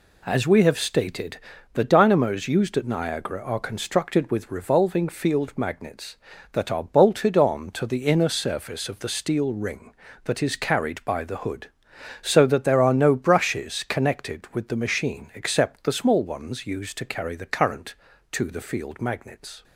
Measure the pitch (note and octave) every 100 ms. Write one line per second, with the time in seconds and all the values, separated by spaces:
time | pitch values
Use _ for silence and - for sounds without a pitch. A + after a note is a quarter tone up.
0 | _ _ - C3 C3+ G#3 E3+ C#3+ - -
1 | F#2+ - F2 - - - _ - A#2 E3
2 | G#3 F#3 A#2 G2 A2+ E3 G3+ C3+ A#2+ G2
3 | E2+ D#2+ - F#2+ - A2+ - A2 - F#3
4 | - E3 - A#2 - F#2 F2+ D3 F#3+ F3
5 | E3+ - E3+ D3 C#3 - G2+ - D#2 -
6 | - - - - - - - D#2+ E2+ C#3+
7 | G#3 - G#3+ F3+ C3+ D2 D#2+ - A#2+ B2+
8 | C#3 D#3+ E3 - B2 D#2+ - E2+ - G2+
9 | A#2+ - - D3+ C#3 G#2+ G2+ - - _
10 | - - - A#2+ C#3+ - - C3+ D#2 E2+
11 | - F2+ E2 F#2+ G2+ C#2+ - _ _ -
12 | - - - D#3+ C#3 C#3 C3+ C3 B2+ C3
13 | D3 C3+ F3 F3 - - B2 - - -
14 | C3+ C3+ - E2 - A#2+ A#2 A#2 A#2 -
15 | C#3+ - - - - - B2 - - -
16 | B3+ G3+ F2+ C#2+ D#2 B2 - F#2+ G#2 -
17 | - - E2+ E2+ F#2 - B2+ C#2 - -
18 | _ _ _ - - E2+ - G#2+ C#2+ -
19 | A#2+ A2 F#2+ - - - _